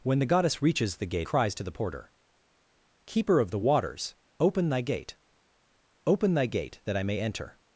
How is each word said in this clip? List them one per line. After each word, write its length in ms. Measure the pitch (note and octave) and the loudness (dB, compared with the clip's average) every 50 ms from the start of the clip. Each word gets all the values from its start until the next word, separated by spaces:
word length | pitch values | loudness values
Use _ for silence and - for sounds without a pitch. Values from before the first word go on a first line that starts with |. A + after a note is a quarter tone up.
| - | 0
When 140 | B2+ C3+ | 2 2
the 80 | C#3 C#3 | 2 4
goddess 380 | B2 F3 F#3 F3+ D#3 - - C#3 | 4 4 4 4 2 0 2 2
reaches 340 | D#3+ - - A#2+ G2+ F2+ | 2 2 2 -2 -2 -2
the 80 | - G#2 | -6 -6
gate 220 | F2 F#2+ F2 | -2 -2 -2
cries 320 | D#2+ - - C#3 A#2 G#2 - | -2 0 0 0 0 0 -2
to 80 | - | -4
the 80 | G2+ F2+ | -8 -8
porter: 400 | E2 - A2 F#2 D2+ C2 A1 _ _ _ _ _ _ _ _ _ _ _ _ _ _ _ _ _ _ _ _ | -4 -4 -4 -4 -4 -8 -14 _ _ _ _ _ _ _ _ _ _ _ _ _ _ _ _ _ _ _ _
Keeper 320 | - - A3+ G#3+ - F#3 D3 | -4 -4 -2 2 4 4 4
of 140 | A2+ F2+ | 2 2
the 60 | G2 G2+ | -2 0
waters, 580 | G2 B2+ D3+ C#3 F#2 C#2 - - - - - _ _ _ _ _ | 2 2 2 2 0 -2 -8 -10 -12 -12 -12 _ _ _ _ _
open 280 | D3+ G3 F#3+ G3 F3+ D#3+ | 0 2 2 2 0 0
thy 100 | C#3 B2+ | 0 -2
gate, 360 | B2 C3+ A#2+ C#2+ - - - _ _ _ _ _ _ _ _ _ _ _ _ _ _ _ _ _ _ D3+ | -2 -2 -4 -4 -6 -12 -18 _ _ _ _ _ _ _ _ _ _ _ _ _ _ _ _ _ _ 0
Open 260 | F#3+ - G#3+ F#3+ F3 | 2 2 2 2 2
thy 140 | D3+ C3 A#2 | 2 0 0
gate 320 | - F#2+ D2+ - - - _ | 0 -4 -4 -4 -12 -10 _
that 100 | - G2 | -4 -2
I 80 | G2 F#2+ | 0 0
may 160 | G2+ G#2 F#2+ | 0 -2 -2
enter. 400 | G#2+ A2+ G#2 - - - - _ _ _ _ | -2 -4 -4 -6 -10 -12 -14 _ _ _ _